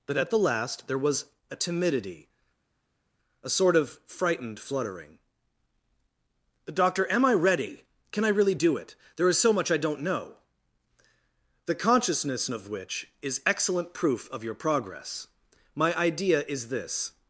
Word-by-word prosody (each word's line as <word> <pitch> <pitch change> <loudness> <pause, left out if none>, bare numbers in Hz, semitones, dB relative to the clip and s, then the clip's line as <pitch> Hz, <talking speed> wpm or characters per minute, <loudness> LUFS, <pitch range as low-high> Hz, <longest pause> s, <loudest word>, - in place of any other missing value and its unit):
But 140 - -3
at - - +1
the 225 - +3
last 120 - -1
there 130 - -1
was 140 0 0 0.2
a - - -10
timidity, 170 -7 -2 1.1
a - - -8
sort 180 -2 +5
of 150 -6 +2
frightened 125 - -3
fluttering. 125 -10 -7 1.5
doctor 185 +1 +2
am 245 - +4
I 260 -3 +6
ready? 190 -2 +2 0.3
Can 210 +1 -1
I 220 - +4
really 200 -2 +4
do 340 - +3
it? 445 -1 -12 0.2
There 180 +3 +3
is 175 -2 +5
so 230 - +7
much 180 -4 0
I 165 - +4
don't 150 -2 -3
know!" - - -4 1.3
"The 170 - -1
consciousness 225 - +2
of 110 -5 -7
which 95 -3 -7
is 135 -1 -3
excellent 175 -3 +1
proof 130 - -1
of 115 - -9
your 110 -1 -5
progress. 155 +7 -4 0.5
My 160 +4 +2
idea 170 -2 +2
is 135 -5 -5
this. 130 - -3
165 Hz, 150 wpm, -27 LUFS, 135-190 Hz, 1.5 s, so